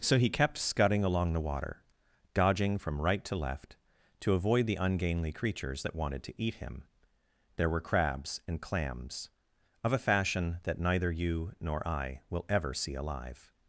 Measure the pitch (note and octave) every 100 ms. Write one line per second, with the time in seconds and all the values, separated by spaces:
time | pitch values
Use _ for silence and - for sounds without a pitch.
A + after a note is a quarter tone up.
0 | - C3 A#2+ - D3+ - - - G2+ G#2
1 | F#2+ F2+ F2 E2 D2+ C#2+ - - _ _
2 | _ _ _ - F#2 G2 G2+ G2+ - D2
3 | D#2+ G2 - F#2 C#2 C2 - - _ _
4 | _ _ G#2+ F#2+ G2 B2 A2 F2 F#2 F2+
5 | F2 E2+ D#2+ - - - C2+ C2+ - D#2+
6 | D2+ C2+ - - A2+ - - C2 - _
7 | _ _ _ _ _ - E2 E2 - F#2+
8 | D#2 C2+ C#2 - - E2 - F#2+ C#2+ B1
9 | B1+ - - _ _ _ _ _ A2+ B2+
10 | - G2+ F#2+ F#2 E2+ E2+ - E2+ F2 F2+
11 | F2 E2 E2+ E2 E2+ - E2 D2+ E2+ D#2
12 | C2 C2 _ F2 - G2+ D2 C2 - C2+
13 | D2+ C#2 B1 B1+ - _